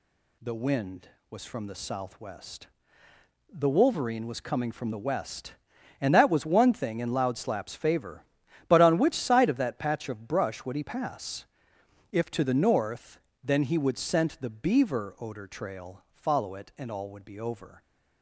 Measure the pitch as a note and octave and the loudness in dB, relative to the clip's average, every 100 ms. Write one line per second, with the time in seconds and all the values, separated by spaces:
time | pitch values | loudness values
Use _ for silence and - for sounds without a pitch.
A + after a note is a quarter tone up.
0 | _ _ _ _ A#2 A#2 C3 C3+ F#2+ F#2 | _ _ _ _ -8 -4 0 0 -2 -10
1 | - _ _ G#2+ - A#2 G#2 G2 - G2+ | -16 _ _ -16 -10 -8 -8 -10 -8 -8
2 | F#2+ - G#2 E2+ - - - _ _ _ | -8 -14 -16 -16 -16 -18 -20 _ _ _
3 | - _ _ _ _ F3+ C#3 D3 C4 F3+ | -20 _ _ _ _ -2 0 4 4 4
4 | A#2+ A2+ A2+ A#2 - C3+ A#2+ - A#2 G#2+ | -4 -4 -6 -10 -4 -2 -2 -4 -6 -4
5 | A#2+ B2 - - - - _ _ - _ | -4 -4 -6 -14 -16 -20 _ _ -20 _
6 | C#3 F3+ C4 D#3 D#3 F#3 B3+ A3 B2 A2 | 4 6 6 2 4 4 4 2 -4 -4
7 | A#2+ B2+ B2+ A#2+ - G#2+ - - D#3 E3 | -2 0 0 -2 -6 -6 -8 -4 -2 -2
8 | G2 D2+ _ _ _ - _ E3 E3 E3+ | -4 -16 _ _ _ -20 _ 8 8 8
9 | D4+ - - B3 A#3 B2 B2 - D3+ D3+ | 2 0 4 4 4 2 -4 -2 -4 -4
10 | - A2 A2+ E3+ A2+ A2+ B2+ C#3 D3 B3 | -4 -10 -2 0 0 -4 -6 -6 -6 -8
11 | G#3+ - - - - _ _ _ _ _ | -8 -10 -12 -14 -16 _ _ _ _ _
12 | _ F3+ - - C3 B2+ G#3 F3 G#2+ A#2+ | _ -2 0 -2 2 4 4 4 0 -8
13 | - - _ _ B2+ C#3+ C3+ E3 C#3 A#2+ | -14 -20 _ _ 0 0 2 2 0 -2
14 | - E3+ D#3+ - B2+ A2 E3 B3+ A#3 B2+ | 0 0 0 -2 -10 -4 2 4 4 0
15 | G2+ - A2+ G#2 G2 - G2+ F#2+ F2+ F#2+ | -6 -10 -12 -10 -14 -10 -10 -8 -12 -16
16 | _ _ - C#3+ F#2+ F#2+ - - B2 G#2 | _ _ 0 0 0 -8 -12 -12 -8 -6
17 | G2+ G2+ G2 G2+ A#2 A2+ F#2 - _ _ | -8 -12 -14 -8 -8 -8 -14 -20 _ _
18 | _ _ | _ _